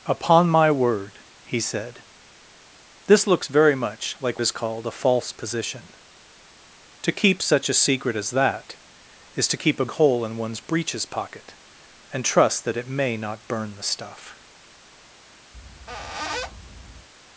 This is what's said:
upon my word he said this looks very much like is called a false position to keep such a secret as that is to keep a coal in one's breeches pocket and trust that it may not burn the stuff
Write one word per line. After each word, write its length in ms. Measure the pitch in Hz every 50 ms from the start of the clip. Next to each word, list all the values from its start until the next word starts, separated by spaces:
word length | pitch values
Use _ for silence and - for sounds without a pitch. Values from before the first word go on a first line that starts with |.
| -
upon 440 | - 131 - - - 165 165 175 170
my 220 | 160 160 156 156
word 480 | 151 135 127 120 117 101 98 101 - - - - - - -
he 160 | - - 117
said 440 | 110 - - 107 107 123 123 - - - - - - - - - - - - - - - - - - - - - -
this 200 | - 202 208 -
looks 200 | 214 185 - -
very 280 | - 131 147 156 151 139
much 400 | 131 123 107 107 - - - - -
like 200 | 135 123 120 -
is 120 | 120 110
called 340 | - - 120 110 113 113 113
a 40 | 117
false 420 | - - - 131 127 123 - -
position 640 | - - 123 104 120 117 110 - - 120 - - - - - - - - - - - - - - - - - - - - - - - -
to 100 | - -
keep 300 | - - - 196 185 190
such 260 | - - 156 135 - -
a 60 | 131
secret 420 | - - - 135 127 - 127 107
as 140 | 107 101 -
that 440 | 123 131 135 123 95 110 - - - - - - - - - - - - - - -
is 120 | - 123 -
to 80 | -
keep 240 | - - 156 139 -
a 60 | 135
coal 400 | 120 - - 156 143 123 120 117
in 120 | 110 113
one's 220 | 113 113 113 113 -
breeches 460 | - - 160 170 160 - - 113 -
pocket 500 | - - 113 98 - - 104 - - - - - - - - - - - - - -
and 140 | - 135 120
trust 400 | - - 180 143 135 - - -
that 120 | 120 110
it 100 | 123 123
may 300 | 127 131 139 139 127 113
not 300 | 110 110 107 107 110 -
burn 280 | - 117 110 110 107 101
the 80 | 101 98
stuff 540 | - - - 107 104 - - - - - - - - - - - - - - - - - - - - - - - - - - - - - - - - - - - - 247 - - - - 285 302 311 302 494 508 - - - - - - - - - - - - - - - - - -